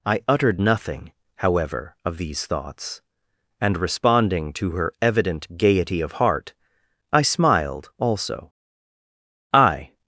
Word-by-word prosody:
I 105 +1 0
uttered 130 -8 +2
nothing, 110 +2 -1 0.3
however, 90 -4 -2
of 85 -2 -5
these 75 -6 -5
thoughts, - - -7 0.6
and 100 -3 +1
responding 95 - +1
to 95 0 -3
her 85 -1 -3
evident 90 -7 0
gaiety 95 -3 +2
of - - -5
heart, - - 0 0.6
I 150 0 +6
smiled 95 - +2
also. 115 -5 -3 1.0
"I - - +5
95 Hz, 115 wpm, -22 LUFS, 85-115 Hz, 1.0 s, I